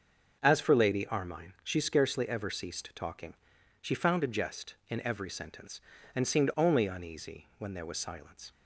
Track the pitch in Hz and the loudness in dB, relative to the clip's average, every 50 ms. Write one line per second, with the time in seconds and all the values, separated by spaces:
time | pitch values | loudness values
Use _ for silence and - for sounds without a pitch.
0 | _ _ _ _ _ _ _ _ - 139 151 - - - 147 120 110 101 98 101 | _ _ _ _ _ _ _ _ 4 4 4 6 6 6 8 8 8 6 4 0
1 | 104 - 113 101 92 87 85 85 85 90 - _ _ - - 156 143 - - 147 | -2 -2 -4 -4 -4 -6 -10 -10 -12 -16 -18 _ _ -2 -2 -2 -2 2 4 4
2 | 139 127 - 135 123 107 117 110 104 95 - - - 90 - - - - _ - | 4 4 2 -2 -2 -2 -2 -4 -4 -4 -6 -6 -8 -8 -10 -10 -12 -12 _ -8
3 | 92 85 85 - - 80 - _ _ _ _ _ _ _ _ _ - - 139 - | -8 -8 -6 -8 -12 -14 -14 _ _ _ _ _ _ _ _ _ -4 -4 -4 2
4 | - 175 175 180 151 127 107 104 90 78 - - - - - _ _ _ 117 117 | 2 2 2 2 0 0 0 -2 -2 -2 -6 -12 -14 -16 -18 _ _ _ -6 -4
5 | - 120 113 95 98 87 - - 82 80 - - - - - - _ - - - | -2 -4 -4 -4 -6 -10 -8 -10 -10 -12 -12 -16 -16 -16 -16 -18 _ -20 -20 -20
6 | - - - 127 127 - - 156 143 139 - - 160 175 160 127 107 95 92 90 | -20 -6 -2 -2 0 2 4 4 4 4 4 4 4 6 6 4 4 2 -2 -6
7 | 87 82 80 78 - - 82 82 - _ _ _ 107 98 95 90 82 82 85 - | -8 -10 -10 -10 -12 -12 -14 -14 -16 _ _ _ -8 -6 -6 -6 -6 -6 -6 -6
8 | - - 85 80 71 - - - - - _ _ _ | -6 -8 -8 -10 -12 -18 -18 -18 -18 -18 _ _ _